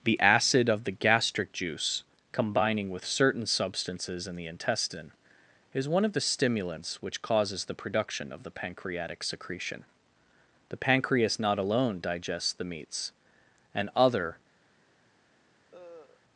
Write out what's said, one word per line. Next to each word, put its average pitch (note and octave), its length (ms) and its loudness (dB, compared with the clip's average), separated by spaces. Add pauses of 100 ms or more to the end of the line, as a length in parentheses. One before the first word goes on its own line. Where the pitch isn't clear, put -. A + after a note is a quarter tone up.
The - 180 4
acid A#2 500 6
of A2 160 0
the G2 80 -2
gastric A2 580 2
juice, - 520 -4 (280)
combining G#2 580 0
with F2+ 160 -8
certain C3+ 400 2
substances F#2 800 -4
in F2 100 -8
the E2+ 100 -8
intestine, E2 640 -4 (640)
is C3+ 160 -2
one F#3 160 4
of G#3 80 -2
the C#3 80 0
stimulants F#2 800 -2
which G2 200 -6
causes G#2 440 2
the - 80 -8
production G2 580 -4
of F2 120 -12
the E2+ 80 -10
pancreatic F2 720 -8
secretion. - 600 -8 (840)
The - 80 -8
pancreas B2+ 600 2
not G#2 220 2
alone G#2 400 2
digests F2 540 -4
the - 100 -8
meats E2+ 480 -8 (640)
and G2+ 180 -2
other A#2 460 2 (2000)